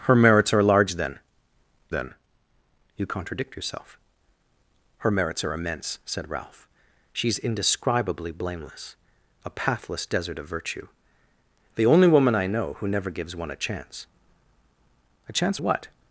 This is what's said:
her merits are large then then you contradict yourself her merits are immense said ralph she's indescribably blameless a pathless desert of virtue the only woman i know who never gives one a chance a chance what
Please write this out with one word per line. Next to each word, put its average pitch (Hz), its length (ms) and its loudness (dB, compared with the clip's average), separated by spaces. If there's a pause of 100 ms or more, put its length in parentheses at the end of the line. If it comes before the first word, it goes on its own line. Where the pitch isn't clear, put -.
her 127 100 8
merits 113 360 8
are 104 120 4
large 101 320 4
then 73 240 -6 (680)
then 65 260 -6 (800)
you 98 100 -6
contradict - 500 -8
yourself - 420 -12 (1000)
her 110 120 0
merits 90 320 -2
are 78 120 -4
immense 82 500 -8
said - 240 -10
ralph - 400 -12 (440)
she's - 260 -2
indescribably 101 960 -2
blameless 85 640 -10 (480)
a - 60 -8
pathless - 560 -4
desert 85 340 -4
of 73 80 -14
virtue - 400 -8 (880)
the 113 100 2
only 175 220 8
woman 135 260 6
i 95 140 0
know 98 320 -4
who 104 80 -2
never 98 220 -2
gives 82 260 -8
one 80 160 -8
a 67 40 -12
chance - 520 -10 (1200)
a 110 40 -16
chance 190 240 -2
what - 320 -4 (240)